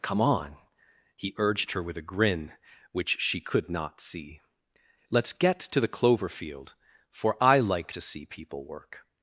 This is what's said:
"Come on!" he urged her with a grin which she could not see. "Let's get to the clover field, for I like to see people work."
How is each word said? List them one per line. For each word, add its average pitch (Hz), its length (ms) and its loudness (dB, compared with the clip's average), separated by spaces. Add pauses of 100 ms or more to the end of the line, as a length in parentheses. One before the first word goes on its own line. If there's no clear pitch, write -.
"Come 101 200 0
on!" 80 360 2 (580)
he 98 220 -6
urged 104 340 0
her 90 120 -4
with 82 140 -6
a 82 40 -6
grin 87 520 0 (380)
which - 280 -2
she - 200 -2
could - 300 -2
not 82 320 -4
see. 78 400 -6 (680)
"Let's 120 240 2
get 180 260 2
to - 200 0
the 117 80 2
clover 110 420 4
field, 69 440 -10 (360)
for - 320 0
I 135 180 8
like 95 340 0
to - 100 -8
see - 240 -8
people - 400 -12
work." 73 400 -16 (180)